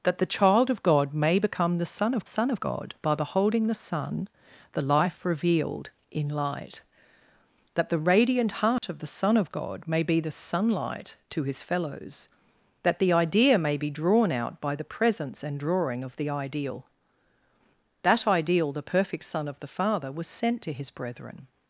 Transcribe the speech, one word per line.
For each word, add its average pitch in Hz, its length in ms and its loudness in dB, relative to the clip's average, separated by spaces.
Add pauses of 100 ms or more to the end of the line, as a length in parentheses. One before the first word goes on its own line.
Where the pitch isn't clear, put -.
That 180 140 2
the 190 80 0
child 214 440 4
of 247 120 -2
God 143 320 4
may 151 240 2
become 175 400 0
the 170 80 0
son 220 280 -2
of 240 120 -4
son 240 260 -2
of 254 120 -2
God - 420 -6
by 151 120 0
beholding 202 540 2
the 226 60 0
Son, 151 540 -4 (460)
the 151 80 0
life 147 420 2
revealed 170 680 0 (200)
in 147 160 -2
light; 143 540 -4 (920)
that 165 120 2
the 170 100 0
radiant 220 600 2
heart 240 300 0
of 147 100 -10
the 160 60 -8
Son 214 320 2
of 185 120 0
God - 380 -6
may 160 160 0
be 165 160 2
the 156 120 -4
sunlight 175 840 -2 (140)
to 151 140 -2
his 135 180 -4
fellows; - 640 -4 (540)
that 170 180 2
the 180 140 4
idea 190 440 4
may 151 200 2
be 147 120 -2
drawn 180 400 2
out 120 300 -2
by 143 160 -2
the 147 80 -8
presence 208 580 -2
and 143 160 -4
drawing 143 460 -2
of 131 140 -12
the 147 100 -2
Ideal 143 580 -4 (1160)
that 214 260 2
Ideal, 170 460 2
the 131 80 -6
perfect - 420 -2
Son 151 240 -4
of 143 120 -10
the 143 120 -12
Father, 185 400 -2
was 165 160 -6
sent 233 360 -2
to 156 100 -6
his 135 160 -8
brethren. 123 580 -10 (220)